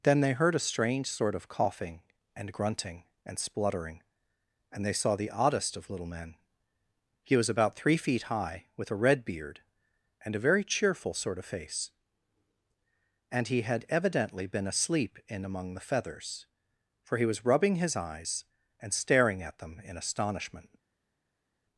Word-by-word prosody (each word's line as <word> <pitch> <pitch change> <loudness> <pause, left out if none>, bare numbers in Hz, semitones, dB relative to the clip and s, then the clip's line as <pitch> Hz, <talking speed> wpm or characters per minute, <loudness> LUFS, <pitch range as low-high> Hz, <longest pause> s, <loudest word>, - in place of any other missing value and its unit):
Then 145 0 +7
they 135 -1 +4
heard 165 +6 +4
a 150 - +2
strange 125 +4 +1
sort 105 -3 0
of 90 - -8
coughing 85 -1 -2 0.3
and 100 0 -9
grunting 105 -5 -4 0.2
and - - -11
spluttering, 90 -6 -2 0.7
and 100 - -6
they 100 - +1
saw 105 - +3
the 105 +1 -4
oddest - - +2
of - - -14
little 90 -3 -8
men. 85 -1 -11 0.9
He 135 - +4
was 115 - +3
about 110 -2 +3
three 155 +2 +4
feet 125 -7 0
high, - - -4
with - - -7
a 100 - -3
red 135 +1 +6
beard 80 -9 -9 0.6
and 110 0 -5
a 105 - -4
very 200 +1 +6
cheerful 195 -2 +1
sort - - -3
of - - -10
face, - - -5 1.4
and 125 -2 +1
he 125 -2 +2
had 115 0 -2
evidently 115 - +1
been 100 +1 -3
asleep 125 - +1
in 100 -4 -7
among 90 -1 -7
the 95 - -12
feathers, - - -4 0.5
for 125 - -2
he 120 - +3
was 110 +1 -1
rubbing 195 +11 +5
his 175 -3 +1
eyes 80 -1 -4 0.4
and - - -5
staring 115 -7 +5
at 80 -3 -11
them 80 0 -14
in - - -13
astonishment. 105 -4 -4
105 Hz, 165 wpm, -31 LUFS, 95-130 Hz, 1.4 s, Then